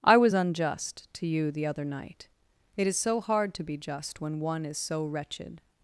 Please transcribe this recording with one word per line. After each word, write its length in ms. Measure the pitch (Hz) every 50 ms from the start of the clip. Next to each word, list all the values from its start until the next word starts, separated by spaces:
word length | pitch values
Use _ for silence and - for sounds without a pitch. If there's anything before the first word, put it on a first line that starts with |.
| -
"I 140 | - 226
was 160 | 240 240 226
unjust 800 | 196 190 180 180 165 170 165 147 - - - - - - - _ -
to 120 | - -
you 240 | 165 160 160 156 151
the 140 | 147 151 151
other 180 | 151 147 - 147
night. 460 | 143 143 135 - - - _ - _ _ _ _ _ _ _ _ _ _
It 100 | - 196
is 100 | 196 185
so 220 | - - 226 226 233
hard 340 | - - 220 214 208 196 -
to 100 | - 160
be 100 | 156 147
just 460 | 143 - 160 143 143 143 - - -
when 180 | 165 151 156 156
one 240 | 151 160 160 160 156
is 140 | 147 151
so 280 | - - - 160 156 156
wretched. 540 | 151 147 151 143 _ - - - - 170 160 _ _ _ _